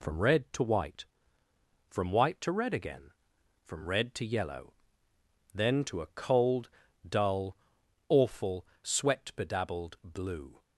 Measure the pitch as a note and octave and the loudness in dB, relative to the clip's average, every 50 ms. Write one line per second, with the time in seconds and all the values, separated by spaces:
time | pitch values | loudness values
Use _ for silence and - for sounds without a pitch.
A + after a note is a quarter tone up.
0 | - - D#2 D#2+ F#2+ B2 D#3+ D#3 C3 _ - - C3 A2+ A2 G2+ E2 C#2+ - - | -6 -6 -2 2 4 4 4 4 2 _ -4 -2 0 2 2 2 0 -2 -8 -16
1 | - _ _ _ _ _ _ _ _ _ _ _ _ _ _ _ _ _ - - | -20 _ _ _ _ _ _ _ _ _ _ _ _ _ _ _ _ _ -4 -4
2 | F2+ F2+ F#2 A2 B2+ D#3 - _ - F3 F3 G#3 A#3 B3+ - G#2+ F2 E2 C#2 C2 | -2 2 4 4 4 2 0 _ -4 -4 -2 -2 -4 -4 -4 -6 -6 -8 -12 -12
3 | C#2 C#2 _ _ _ _ _ _ _ _ _ _ _ - E2+ D#2+ D#2+ E2+ F#2 G#2 | -16 -20 _ _ _ _ _ _ _ _ _ _ _ -12 -12 -10 -4 0 0 0
4 | A#2+ B2 _ - B2 A2 A#2 A2 F#2+ D2 C#2 B1+ - - _ _ _ _ _ _ | 0 -2 _ -8 -6 -2 -2 -2 -2 -4 -6 -12 -14 -16 _ _ _ _ _ _
5 | _ _ _ _ _ _ _ _ _ _ - F#2+ G#2+ A#2+ C3 C#3+ C#3 - - F2 | _ _ _ _ _ _ _ _ _ _ -4 0 0 2 2 0 -2 -2 -6 -6
6 | D#2 - _ - - - C3 B2 A#2+ B2+ B2+ B2+ A#2 - _ - _ _ _ _ | -8 -8 _ -12 0 2 4 4 4 4 2 0 -4 -10 _ -20 _ _ _ _
7 | - F2 - G#2+ G#2 G2 G2 G2 F#2+ F#2+ - _ _ _ _ _ _ _ _ _ | -10 -2 0 2 2 2 0 -2 -4 -6 -10 _ _ _ _ _ _ _ _ _
8 | _ _ - C#3 C3 A2+ - - A2+ F#2+ F#2 F#2 - _ _ _ _ - - - | _ _ 6 6 6 6 2 -4 -4 -4 -4 -6 -10 _ _ _ _ -4 -2 2
9 | - C#3 C3 - _ - - - G2+ E2 G#2 F#2 F#2 - F2+ F2 E2+ E2 - _ | 2 2 2 0 _ -14 -8 -8 -6 -2 -2 -2 -2 -2 -4 -6 -6 -8 -12 _
10 | - F2 D#2+ G2 F#2 F#2+ F2+ D#2 C#2 - - - _ _ _ | -18 -12 -8 -6 -4 -4 -6 -6 -8 -14 -18 -20 _ _ _